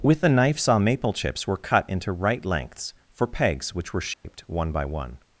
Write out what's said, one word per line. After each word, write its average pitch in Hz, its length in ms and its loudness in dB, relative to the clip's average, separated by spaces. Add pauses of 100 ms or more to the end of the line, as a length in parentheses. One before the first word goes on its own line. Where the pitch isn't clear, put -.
With 156 180 4
the 175 80 4
knife 135 280 4
saw 113 220 4
maple 110 340 2
chips - 320 -4
were 98 120 -2
cut - 300 2
into 95 240 -4
right 98 320 0
lengths 78 520 -6 (160)
for - 160 0
pegs 90 480 -2
which 90 180 -6
were 92 80 -2
shaped - 480 -12
one 82 220 -2
by 76 120 -2
one. 69 380 -6 (200)